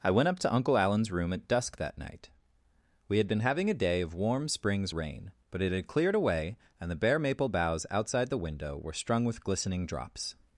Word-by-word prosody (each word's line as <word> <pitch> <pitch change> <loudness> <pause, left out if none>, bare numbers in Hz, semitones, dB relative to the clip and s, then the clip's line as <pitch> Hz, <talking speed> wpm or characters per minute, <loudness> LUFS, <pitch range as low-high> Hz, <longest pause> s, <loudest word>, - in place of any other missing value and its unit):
I 90 - +4
went 135 - +6
up 180 0 -1
to - - +1
Uncle 125 +2 +4
Alan's 105 +2 +3
room 85 0 -1
at 95 - -5
dusk 120 0 +1
that - - -6
night. - - -14 0.8
We 100 - +1
had 110 -2 +4
been 105 0 +1
having 140 - +2
a 215 - +2
day 90 +1 +2
of 85 -2 -5
warm 115 - 0
springs 100 - 0
rain, 80 -5 -7 0.2
but 95 - -6
it 95 -1 +1
had 95 -2 -2
cleared 175 +7 +2
away 90 - +1 0.2
and 85 +1 -7
the - - -3
bare 145 - +3
maple 135 -2 +1
boughs 85 -2 0
outside 115 +5 0
the 135 - -1
window 75 - -6
were 80 +2 -9
strung 115 0 0
with 115 -1 -2
glistening 95 -2 -1
drops. - - -7
100 Hz, 220 wpm, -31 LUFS, 85-125 Hz, 0.8 s, went